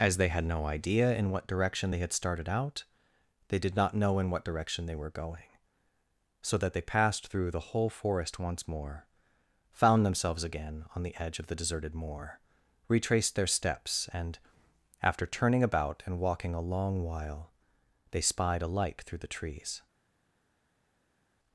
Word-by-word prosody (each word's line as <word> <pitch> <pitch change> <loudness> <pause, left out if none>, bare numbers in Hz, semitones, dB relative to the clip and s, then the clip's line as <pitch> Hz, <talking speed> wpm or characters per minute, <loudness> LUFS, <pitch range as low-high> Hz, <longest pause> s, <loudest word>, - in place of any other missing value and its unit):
As 95 -4 +6
they 95 -2 +5
had 85 0 0
no 80 -2 -1
idea 100 +11 +3
in 105 -3 +1
what 95 -1 -2
direction 95 0 0
they 90 - -1
had 85 -1 -2
started 85 -2 -1
out, 130 +9 -2 0.6
they 100 - +1
did 95 0 -1
not 100 +1 +3
know 100 -2 +4
in 95 -1 +1
what 90 - -2
direction 85 +1 -3
they 80 -1 -6
were 75 +1 -7
going; 80 +2 -10 0.8
so - - +1
that - - +1
they - - -4
passed 110 -2 +4
through 90 -4 -1
the 85 -1 -6
whole 115 -1 +3
forest 95 -7 -2
once 85 -1 -4
more, 75 -2 -8 0.6
found 110 -2 +7
themselves 85 -3 +1
again 75 -1 -7
on 90 - -4
the 90 - -5
edge 80 -1 -4
of 80 +1 -10
the 85 - -4
deserted 80 -2 -2
moor, 75 -2 -9 0.5
retraced 115 -1 +4
their 100 -3 +2
steps, - - +2
and, 85 -2 -6 0.6
after - - +2
turning 125 +1 +4
about 75 -11 +1
and 90 -2 -4
walking 90 -1 -1
a 85 - -3
long 95 +1 -1
while, 80 -1 -7 0.6
they - - -1
spied 90 -1 +3
a 85 - -1
light 95 -2 -2
through - - -10
the - - -11
trees. 75 -3 -7
90 Hz, 170 wpm, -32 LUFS, 80-95 Hz, 0.8 s, found